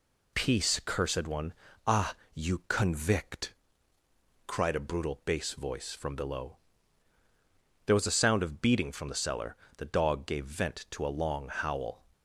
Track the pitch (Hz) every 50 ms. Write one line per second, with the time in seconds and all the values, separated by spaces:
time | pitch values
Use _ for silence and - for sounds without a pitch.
0 | _ _ _ _ _ _ _ - - - 127 101 - - - - - - - -
1 | 90 - - 90 80 78 76 76 78 80 - _ - - - _ _ 110 110 107
2 | 95 - - - - _ _ 78 78 87 92 - _ _ - - 107 92 82 76
3 | 76 87 104 87 - _ - - - - - _ _ _ _ _ _ _ _ _
4 | _ _ _ _ _ _ _ _ _ - - - 90 82 80 76 71 71 85 85
5 | 78 76 69 - _ - 85 76 - - - - 71 67 64 62 - - - -
6 | - 73 71 69 71 69 69 65 64 - - _ _ _ _ _ _ _ _ _
7 | _ _ _ _ _ _ _ _ _ _ _ _ _ _ _ _ _ - 104 101
8 | - - - - - 113 110 104 90 80 76 - - 117 123 113 82 71 69 -
9 | 76 69 67 - - 76 65 60 57 58 - _ - - - - 80 78 - 90
10 | 80 78 73 71 69 - 80 73 69 69 76 - 95 78 - - - _ - -
11 | 76 71 71 73 80 80 73 71 69 65 - - - 78 71 69 65 58 - -
12 | _ _ _ _